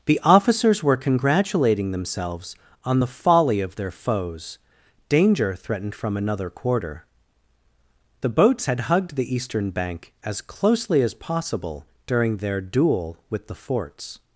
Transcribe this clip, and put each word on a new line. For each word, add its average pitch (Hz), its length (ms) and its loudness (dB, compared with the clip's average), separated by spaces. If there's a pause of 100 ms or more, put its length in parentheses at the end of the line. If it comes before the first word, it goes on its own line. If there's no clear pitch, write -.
The 151 180 2
officers 208 600 4
were 139 140 4
congratulating 131 920 0
themselves 90 640 -6 (280)
on 131 160 0
the 127 80 2
folly 147 540 2
of 92 160 -6
their 98 140 -6
foes, 87 680 -6 (500)
danger 151 460 4
threatened 101 400 -6
from 101 240 -4
another 101 320 -4
quarter. 90 560 -4 (1160)
The 127 80 -2
boats 185 380 4
had 123 160 -2
hugged 165 360 -2
the 127 180 -2
eastern 107 360 -2
bank 90 420 -6 (100)
as 107 180 -6
closely 202 600 0
as 117 140 0
possible 90 720 -6 (200)
during 117 300 0
their 98 240 -4
duel 95 580 -2 (120)
with 107 160 -6
the 90 80 -10
forts. - 640 -8 (160)